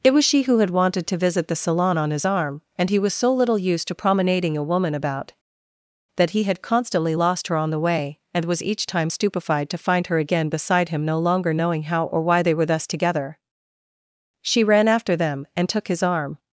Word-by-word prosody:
It 260 0 +7
was 295 -1 +6
she 285 -2 +4
who 255 -2 +3
had 205 -4 +2
wanted 185 0 +1
to 185 - -1
visit 175 -2 0
the 165 - -2
Salon 175 +3 +1
on 155 -1 -1
his 150 +1 -3
arm, 165 -7 -1 0.2
and 180 +1 0
he 205 - +3
was 200 -1 0
so 250 +1 +2
little 245 -4 +2
used 175 -3 -1
to 180 - -3
promenading 185 -4 +1
a 150 - -3
woman 175 0 0
about, 140 -2 -5 0.8
that 175 -3 +3
he 215 +2 0
had 190 -3 -2
constantly 210 -9 0
lost 170 +2 0
her 165 - 0
on 155 0 -1
the 155 -1 -2
way, 155 -3 -2
and 175 -1 -1
was 175 -1 -2
each 210 +2 -2
time 165 -3 -1
stupefied 165 -6 -2
to 175 - -4
find 180 +1 0
her 165 -3 0
again 155 +1 0
beside 175 +3 0
him, 155 -2 -3
no 160 +1 -1
longer 175 0 +1
knowing 165 -1 -1
how 165 +1 -1
or 160 - -2
why 175 +1 +3
they 170 -2 +2
were 165 0 +1
thus 160 -1 -1
together. 160 -3 -2 1.0
She 235 - +3
ran 215 0 +5
after 220 -5 +2
them, 145 -4 -3
and 175 +1 0
took 215 -1 -3
his 180 0 -2
arm 165 -5 -1
175 Hz, 225 wpm, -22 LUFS, 160-185 Hz, 1.0 s, It